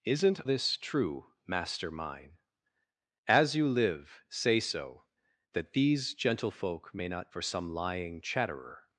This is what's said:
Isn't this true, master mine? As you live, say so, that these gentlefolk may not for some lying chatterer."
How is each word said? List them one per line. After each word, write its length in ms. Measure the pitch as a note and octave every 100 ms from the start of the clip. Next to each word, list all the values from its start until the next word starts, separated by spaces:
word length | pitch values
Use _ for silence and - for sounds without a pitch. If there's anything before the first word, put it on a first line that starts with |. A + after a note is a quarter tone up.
Isn't 360 | - D3 F#3+ F#3+
this 360 | C3 C3 - -
true, 480 | - D3 F#2+ C#2 - _ -
master 440 | F#2 E2+ - E2+
mine? 480 | D#2+ D#2 C#2 C#2 E2 _ _ _ _ _ _ _ _ -
As 260 | A#2+ D3+
you 140 | D3+ D3
live, 540 | B2 G#2+ D2+ D2 - _
say 280 | - B2 A2+
so, 440 | - E2 C2+ B1+ _ _ _ _ _
that 220 | F2+ E2
these 400 | C3+ C#3+ C#3+ B2+
gentlefolk 800 | - A#2+ A2+ A2+ - F#2+ E2+ -
may 160 | F#2+ F2+
not 240 | F2+ -
for 120 | F2+
some 300 | - F2+ E2+
lying 500 | E2 F2 F2+ F2 E2
chatterer." 680 | - C3+ A2 C#2 B1+ - _